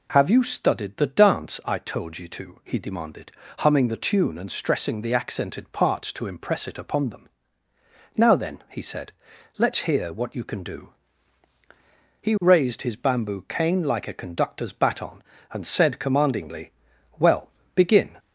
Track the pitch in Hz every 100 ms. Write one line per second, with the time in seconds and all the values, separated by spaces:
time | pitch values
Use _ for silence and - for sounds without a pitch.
0 | _ 143 143 247 233 - - 107 101 -
1 | 139 - 208 98 76 - - 98 - -
2 | 82 80 87 - 90 - - 113 - 92
3 | 80 82 - _ - - 151 147 123 110
4 | - 202 139 82 95 - - 156 - 110
5 | 113 123 - - 95 - - - 165 107
6 | - - 107 92 - 160 - - - 147
7 | 135 - _ _ _ _ _ _ _ _
8 | _ - 233 160 85 73 _ - - -
9 | 69 _ _ - _ - 226 - - 139
10 | 85 80 120 123 - 101 90 78 73 _
11 | _ _ _ _ _ _ _ _ _ _
12 | _ _ - 214 175 175 127 - 127 107
13 | 135 127 104 101 - - 160 185 151 113
14 | - - 90 85 143 - 110 - 131 -
15 | - - _ - _ 107 90 - 160 127
16 | 139 135 147 117 78 80 80 _ _ _
17 | _ - 165 90 - _ _ - 180 208
18 | - - _